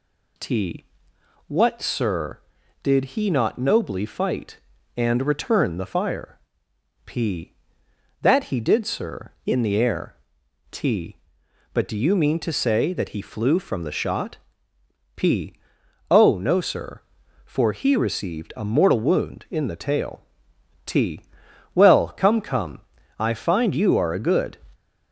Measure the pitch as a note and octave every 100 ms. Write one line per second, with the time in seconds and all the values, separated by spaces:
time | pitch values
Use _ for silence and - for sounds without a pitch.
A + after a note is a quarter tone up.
0 | _ _ _ _ - A#2 F#2 - _ _
1 | _ _ _ _ _ D3 C#3+ - - -
2 | A#2 F2+ D2+ - _ _ _ _ C#3 C#3
3 | C3 - G#3+ D3+ A2+ - C3 A3 D#3+ F#2+
4 | G#2 - F#3+ G2+ - - _ _ _ -
5 | A#2 A#2+ C3+ D3 - A3 A2 E2+ F2+ F3
6 | G3+ F#2 - - _ _ _ _ _ _
7 | - B2 A2+ F2 - _ _ _ _ _
8 | _ _ D3 C4+ - B2 A2+ A3 G#3 -
9 | F2 C2 - _ - B2+ A2 G2+ B2 E2+
10 | - _ _ _ _ _ _ - C#3 G#2
11 | E2+ - _ _ _ _ _ - - G#2+
12 | C3+ G3 D3 D#3+ - D3 B2 A2 D3 E3
13 | G2+ G#2+ - - A#2 D#3+ - F2+ D#2+ -
14 | - G2 G#3 - _ _ _ _ _ _
15 | _ - F3+ A2 D#2 _ _ _ _ _
16 | _ F#3+ G3+ G2 G2+ F3+ - - - -
17 | _ _ _ _ - - A2+ G2+ C4+ C4
18 | A2+ - F#2 D#2+ D#2+ - G#2 A#2+ F#3 A#2+
19 | A#2+ F3 D#2+ - - D#3+ B2+ E2+ - C#3+
20 | D2+ - _ _ _ _ _ _ - D3
21 | G2+ D2+ - - - - _ F3 G3 B2+
22 | F2 - G3 A3+ - B2 E2+ C#2 _ _
23 | _ - A2 A#2 - G3+ A#3+ C3+ G3+ A2+
24 | E2+ F#2 B2+ F3+ C#2+ - - - _ _
25 | _